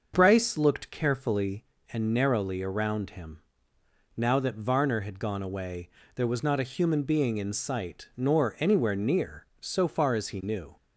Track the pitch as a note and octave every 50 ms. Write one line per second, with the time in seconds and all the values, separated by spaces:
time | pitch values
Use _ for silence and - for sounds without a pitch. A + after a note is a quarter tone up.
0 | _ _ - F#3 F3+ F#3+ A3 A#3 A#3 - - D3+ D3+ D3 C#3+ - - - - -
1 | D#3+ D3 C3+ C3 - A#2+ G#2+ G2+ G2+ G2 G2 G#2+ _ _ _ _ _ _ - A2+
2 | A2 A2 A2+ A#2+ C3+ C#3 B2+ G#2+ G2 F#2+ F#2+ F#2 F#2+ F#2+ F#2+ G#2+ G#2+ G#2+ G#2+ G#2+
3 | G2 F2+ - F#2 E2+ D#2+ D#2 E2 _ _ _ _ _ _ _ _ _ _ _ _
4 | _ _ _ - A#2 A#2+ B2+ C#3 C3 C3 G#2 A2 G#2 A#2+ B2+ C3+ D3 C#3+ A#2+ A2
5 | G2 G#2 F#2 F#2+ A#2+ G#2+ G2+ G2 G2 F#2+ F#2+ G2 F#2 F#2 F2+ F2 F2 - _ -
6 | - _ _ - B2 A#2 A#2+ A#2 C#3+ D3 C#3+ C3+ C3 C3 - - F3 E3+ D#3+ D3+
7 | C#3 C3 D#3 D3+ C#3 A#2+ A2 G#2 G2 G2+ G2+ - - - C3+ A#2 F#2+ F2 - -
8 | - - _ - B2+ C#3 D3+ D#3+ C3+ A2 - - D3 F#3 G#3+ E3+ B2 G#2+ G2+ G2
9 | G2+ A#2 E3 F#3 - - - - _ _ _ _ - - - F#3+ F#3 E3 - -
10 | D3+ C3+ A#2+ A2 G2+ - - F#2+ F#2 G2+ A2 G2 D#2+ C2+ - _ _ _ _